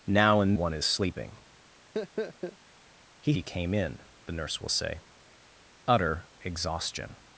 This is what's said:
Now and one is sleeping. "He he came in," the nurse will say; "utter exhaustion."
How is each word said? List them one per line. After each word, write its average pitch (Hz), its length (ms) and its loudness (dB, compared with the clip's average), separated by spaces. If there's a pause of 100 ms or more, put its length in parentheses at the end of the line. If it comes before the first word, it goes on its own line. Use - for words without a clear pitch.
Now 104 340 6
and 98 160 4
one 82 180 0
is 78 100 -4
sleeping. - 520 -2 (1800)
"He 151 140 2
he 98 100 0
came 90 320 -4
in," 87 280 -2 (240)
the 85 60 -8
nurse 80 280 -6
will - 80 -8
say; 78 320 -4 (880)
"utter 85 380 2 (160)
exhaustion." 82 760 -6 (220)